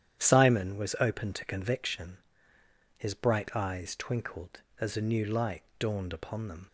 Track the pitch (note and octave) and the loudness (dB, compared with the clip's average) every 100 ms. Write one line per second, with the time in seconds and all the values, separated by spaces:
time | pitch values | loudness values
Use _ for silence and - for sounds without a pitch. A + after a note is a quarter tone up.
0 | _ _ - C3 C3 A2+ F#2 G2 G#2 - | _ _ 6 8 10 6 0 -4 -4 0
1 | B2 - G#2+ - - F#2+ F#2+ B2 - - | 0 0 -6 -6 -6 -4 -2 -2 -4 -8
2 | F2 F#2 _ _ _ _ _ _ _ _ | -10 -16 _ _ _ _ _ _ _ _
3 | G#2+ G2 A#2+ G#2+ - A2+ G2 F#2 F2 - | -6 0 2 2 0 -4 -2 -4 -8 -10
4 | - A#2+ - - E2 - _ - A2 A2 | -6 -6 -6 -12 -14 -18 _ -6 -4 -2
5 | A2 A2+ G#2 A2 A#2 - _ _ A2+ G2+ | 0 0 0 0 -2 -4 _ _ -2 -2
6 | F#2 - - A2 A2 D#2+ F#2+ | -6 -8 -8 -8 -6 -10 -14